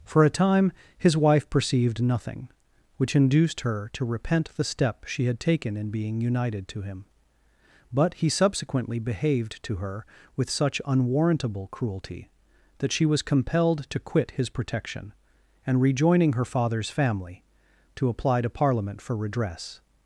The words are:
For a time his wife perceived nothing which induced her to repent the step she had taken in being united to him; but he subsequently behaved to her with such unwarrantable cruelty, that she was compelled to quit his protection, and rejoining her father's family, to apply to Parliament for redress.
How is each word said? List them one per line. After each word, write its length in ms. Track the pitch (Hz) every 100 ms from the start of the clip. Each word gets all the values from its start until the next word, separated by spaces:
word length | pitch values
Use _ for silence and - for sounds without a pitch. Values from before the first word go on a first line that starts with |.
For 200 | - 156
a 60 | 151
time 420 | - 190 190 190 - - _
his 200 | 180 156
wife 320 | 151 151 -
perceived 520 | 143 - 127 120 110
nothing 480 | 123 120 - 113 127 _ _ _ _ -
which 180 | 131
induced 460 | 147 135 147 165 -
her 280 | 120 104 104
to 120 | -
repent 460 | 117 117 - 165 156 -
the 60 |
step 420 | 147 - 127 -
she 200 | - -
had 140 | 123 120
taken 360 | - 165 120
in 140 | 104 107
being 320 | 110 107 113
united 460 | 120 123 123 107 95
to 140 | 107
him; 220 | 98 95 101 _ _ _ _ _ _ _ _
but 220 | 123 175
he 140 | - 160
subsequently 720 | - 170 - 147 135 110 117
behaved 600 | 113 107 151 131 110 -
to 140 | - 101
her 280 | 98 98 - - -
with 160 | - 127
such 280 | - 143 -
unwarrantable 840 | - 131 123 135 165 165 123 101 95
cruelty, 600 | - 117 95 - 87 - _ _ _ _ _
that 140 | 135
she 160 | - 156
was 160 | 151
compelled 680 | - 143 - 165 165 156 135
to 80 | -
quit 340 | - 165 127
his 200 | - 123
protection, 640 | - 110 113 - 101 98 _ _ _ _ _
and 160 | - 127
rejoining 520 | 135 131 160 175 160
her 120 | 120
father's 460 | 120 127 117 113 104
family, 520 | - 135 101 90 90 _ _ _ _ _
to 120 | - 127
apply 320 | 110 139 123
to 120 | 117
Parliament 500 | - 143 120 101 101
for 160 | - 113
redress. 640 | 107 107 104 85 - - _ _